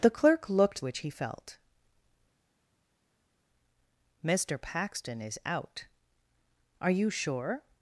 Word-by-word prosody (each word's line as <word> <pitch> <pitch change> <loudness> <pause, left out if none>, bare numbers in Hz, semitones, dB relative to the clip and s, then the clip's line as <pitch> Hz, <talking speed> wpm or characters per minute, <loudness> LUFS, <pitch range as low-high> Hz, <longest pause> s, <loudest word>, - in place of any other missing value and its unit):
The 235 - +10
clerk 305 +3 +5
looked 200 -4 +4
which 125 -1 -4
he 155 - -6
felt. - - -8 2.6
"Mister 170 -2 +2
Paxton 150 - -5
is 110 0 -7
out." - - -5 0.9
"Are 180 - +2
you 200 +4 +3
sure?" 180 - -3
180 Hz, 100 wpm, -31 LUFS, 140-205 Hz, 2.6 s, The